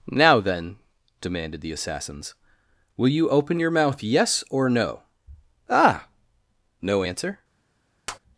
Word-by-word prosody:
"Now, 155 0 +7
then," 90 -4 -5 0.4
demanded 85 -3 -7
the 80 - -8
assassins, 75 -1 -8 0.6
"will 125 - +3
you 155 +4 +1
open 145 +5 +1
your 165 0 0
mouth 150 -4 +1
yes 220 - +2
or 135 -1 0
no? 120 -2 -1 0.7
Ah! - - +4 0.7
no 100 +1 0
answer? 130 - -5
120 Hz, 115 wpm, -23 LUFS, -, 0.7 s, Now